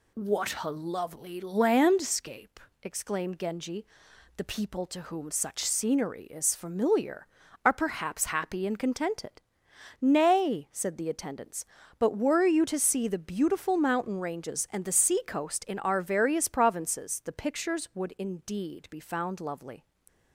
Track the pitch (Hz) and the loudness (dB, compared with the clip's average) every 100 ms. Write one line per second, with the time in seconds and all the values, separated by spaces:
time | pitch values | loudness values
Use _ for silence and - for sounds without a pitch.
0 | _ - 202 190 196 - 160 156 165 180 | _ -8 0 0 0 -4 -6 -6 -6 -4
1 | 170 156 180 180 185 196 226 233 320 381 | -6 -8 -12 -12 -4 2 6 6 6 6
2 | 294 - - 113 - - - _ 190 - | 2 -4 -6 -16 -18 -20 -20 _ -10 -10
3 | - 202 180 180 175 170 170 185 - _ | -4 -2 -2 -4 -4 -4 -8 -8 -10 _
4 | - - - - 196 - 208 185 180 180 | -20 -20 -18 -10 -8 -4 -4 -4 -6 -8
5 | 160 165 147 - 139 - - - 220 277 | -8 -8 -4 -4 -4 -4 -2 0 2 2
6 | 196 - - 160 - - 170 180 269 415 | 2 -4 -14 -2 -2 -2 -6 0 4 4
7 | - - - _ - - - - 320 - | 2 -10 -16 _ -20 2 2 2 -2 -2
8 | 156 - - 156 165 185 190 214 254 247 | -6 -4 -2 -2 -4 -4 -4 -2 -2 0
9 | 330 440 - - _ _ _ - - - | -2 -4 -8 -16 _ _ _ -20 -20 0
10 | 262 294 330 381 359 185 143 - 196 160 | 6 8 8 6 4 -2 -6 -6 -4 -2
11 | 160 160 147 139 - - - - - _ | -4 -4 -6 -10 -10 -12 -12 -20 -20 _
12 | 226 202 254 330 370 320 320 302 - 269 | 2 4 4 6 6 6 4 2 2 2
13 | 226 185 160 180 311 381 - 359 285 254 | 0 -2 -4 0 2 2 0 2 4 2
14 | - 190 180 170 170 - - 202 185 185 | 0 -4 -4 -4 -6 -6 -4 -4 0 2
15 | - 370 - 165 151 - - 196 190 190 | 4 2 -2 -6 -4 -6 -6 -4 0 0
16 | 175 196 240 320 - - 233 175 160 - | 2 2 4 2 0 4 2 2 -6 -6
17 | - - - - 294 - - 330 - 185 | -6 -8 -8 -6 -6 -4 -4 -4 -6 -8
18 | 185 - 190 175 - 208 175 143 - 156 | -8 -6 -6 -6 -6 -6 -6 -10 -14 -16
19 | - 170 180 185 156 143 127 117 _ _ | -8 -4 -4 -4 -8 -8 -10 -16 _ _
20 | _ _ _ | _ _ _